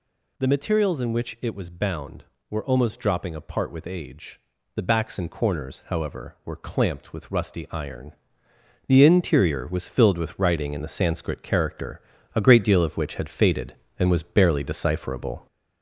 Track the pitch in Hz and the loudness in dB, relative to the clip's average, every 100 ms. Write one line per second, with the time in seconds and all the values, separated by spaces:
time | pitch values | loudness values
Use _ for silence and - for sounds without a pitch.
0 | _ _ _ _ 131 139 - 214 202 151 | _ _ _ _ 0 0 2 2 2 0
1 | 120 117 117 - 120 101 87 85 101 82 | -2 -2 -4 -6 -6 -6 -10 -4 -2 -2
2 | 69 76 - _ _ 107 - 131 120 - | -8 -14 -20 _ _ -6 0 0 0 0
3 | 107 90 90 78 - - 82 82 87 92 | -2 0 -4 -8 -6 -4 -4 -6 -8 -8
4 | 67 71 - - _ _ _ - 90 113 | -10 -14 -20 -20 _ _ _ -8 -2 -2
5 | 110 - 85 - 107 82 67 - - 87 | -2 -6 -6 -2 0 0 -6 -14 -6 -4
6 | 76 67 67 _ - 82 - - 104 73 | -4 -8 -14 _ -12 -10 -6 0 0 -2
7 | - 80 - 92 87 85 76 82 71 62 | -10 -14 -4 -4 -4 -10 -8 -8 -8 -10
8 | 71 - _ _ _ _ _ _ - 131 | -14 -18 _ _ _ _ _ _ 2 6
9 | 147 180 - 143 90 69 64 90 - - | 8 6 4 2 2 0 -4 -6 -2 4
10 | 110 85 78 - 92 82 73 73 76 - | 4 4 -4 0 0 0 -2 -6 -8 -2
11 | 87 82 - 73 - 95 78 - 64 - | 0 0 -6 -8 -2 0 0 -4 -10 -10
12 | _ _ _ 110 117 120 104 95 82 - | _ _ _ 2 6 6 6 2 2 -2
13 | 76 - 76 - 98 76 64 - _ _ | -4 -4 -8 0 0 0 -8 -14 _ _
14 | 92 87 - - 90 73 69 76 80 76 | 2 2 2 4 4 2 -2 -2 -2 -2
15 | - 64 64 58 _ _ _ _ | -6 -8 -8 -10 _ _ _ _